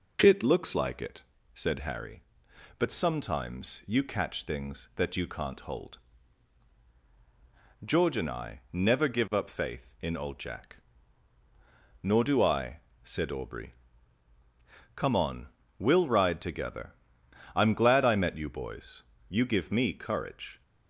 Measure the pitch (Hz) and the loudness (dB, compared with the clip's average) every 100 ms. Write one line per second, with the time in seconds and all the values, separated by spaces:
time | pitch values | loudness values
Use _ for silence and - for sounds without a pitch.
0 | _ - 101 95 113 175 - 85 64 64 | _ 6 6 6 4 2 2 0 -2 -4
1 | 57 - _ _ _ - 85 69 71 58 | -10 -10 _ _ _ -4 -2 0 -4 -8
2 | 55 55 _ _ _ - - - 120 - | -12 -18 _ _ _ -20 -20 -4 0 2
3 | 175 156 - 76 60 64 65 - - 117 | 2 0 -2 -2 -2 -4 -4 -4 0 -2
4 | 139 110 80 - - 76 69 71 - - | 0 -4 -2 -4 -4 -4 -4 -8 -12 -2
5 | 87 90 85 - 71 64 - 62 - - | -2 0 -4 -4 -6 -6 -8 -8 -10 -18
6 | _ _ _ _ _ _ _ _ _ _ | _ _ _ _ _ _ _ _ _ _
7 | _ _ _ _ - _ _ _ 107 156 | _ _ _ _ -20 _ _ _ 0 2
8 | 175 123 80 60 58 55 _ 87 98 120 | 4 0 -2 -4 -8 -12 _ 0 2 4
9 | 151 120 104 104 - - 71 62 - _ | 2 0 0 0 -2 -4 -6 -6 -16 _
10 | 85 80 71 67 65 55 - - _ _ | -6 -4 -6 -8 -10 -12 -16 -20 _ _
11 | _ _ _ _ _ _ _ _ _ - | _ _ _ _ _ _ _ _ _ -8
12 | 95 110 120 135 92 71 62 62 _ _ | 2 2 4 4 4 2 -4 -12 _ _
13 | - - 78 69 65 60 55 _ _ _ | -6 -2 -2 -4 -8 -10 -12 _ _ _
14 | _ _ _ _ _ _ _ - - - | _ _ _ _ _ _ _ -20 -20 -4
15 | 139 104 73 62 60 _ _ _ 101 175 | 0 2 0 -4 -14 _ _ _ 2 2
16 | 160 110 92 82 92 73 62 58 - _ | 4 4 4 0 -6 -6 -8 -8 -14 _
17 | _ _ _ - - 92 107 104 117 135 | _ _ _ -20 -6 2 2 6 6 6
18 | 131 104 87 78 73 67 58 55 - - | 4 2 0 -2 -8 -6 -10 -10 -12 -14
19 | _ _ - 95 123 104 82 107 120 73 | _ _ -4 -2 2 0 0 0 0 -2
20 | - 98 50 - - - _ _ | -4 -4 -4 -12 -18 -18 _ _